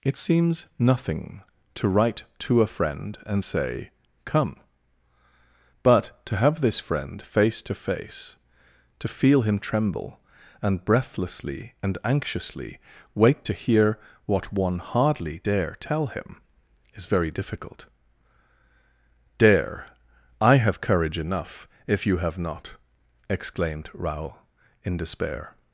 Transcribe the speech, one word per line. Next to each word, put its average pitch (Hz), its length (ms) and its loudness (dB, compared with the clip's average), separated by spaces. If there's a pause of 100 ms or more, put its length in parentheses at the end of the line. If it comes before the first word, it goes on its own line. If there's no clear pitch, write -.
It 135 140 0
seems 170 480 2 (140)
nothing 98 640 0 (320)
to - 120 -2
write 104 360 2 (160)
to 117 220 4
a 107 120 2
friend 85 540 -4
and 101 180 0
say 64 480 -4 (320)
'Come;' 143 380 -2 (1200)
but - 420 4
to 101 120 -4
have 151 240 2
this 117 180 2
friend 73 420 -6
face 110 420 0
to 101 100 -8
face, - 640 -8 (600)
to - 100 -6
feel 135 320 4
him 104 180 0
tremble, - 640 -4 (400)
and 98 240 -2
breathlessly 95 880 -2 (100)
and 95 200 -2
anxiously - 760 -4 (340)
wait 113 320 4
to 110 100 -4
hear 107 460 2 (280)
what 98 260 -2
one 92 260 0
hardly 90 640 -2
dare 98 360 -2
tell 151 280 -2
him, - 340 -12 (540)
is 101 120 -12
very 85 240 0
difficult." - 560 -8 (1500)
"Dare! 95 480 4 (540)
I 123 160 6
have 110 320 0
courage 82 300 2
enough, 82 500 -6 (180)
if 104 180 -2
you 95 120 2
have 85 220 -4
not," 82 360 -8 (560)
exclaimed 80 600 -4
Raoul, 78 460 -6 (440)
in 90 140 -2
despair. 78 580 -6 (180)